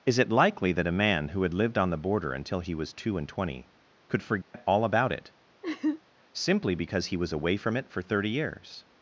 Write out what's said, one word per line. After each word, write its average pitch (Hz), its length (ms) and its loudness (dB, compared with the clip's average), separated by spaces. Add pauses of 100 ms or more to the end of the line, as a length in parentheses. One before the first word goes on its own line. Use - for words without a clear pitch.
Is 120 140 4
it 123 140 4
likely 117 400 4
that 82 160 2
a 87 40 2
man 90 380 2
who 95 140 0
had 87 100 0
lived 110 240 0
on 92 140 2
the 82 60 -2
Border 85 360 -2
until 71 280 -4
he 85 120 -6
was 78 180 -6
two 104 260 -4
and 76 100 -4
twenty 71 420 -6 (380)
could - 160 -2
forget - 420 -6
all 101 180 4
about 113 280 2
it, - 180 -6 (1040)
simply 170 400 0
because 85 340 -2
he 92 100 -2
was 85 140 -2
away 82 260 0
from 113 180 -2
it 131 120 -6
for 95 140 -6
thirty 104 280 0
years? 117 540 -8 (180)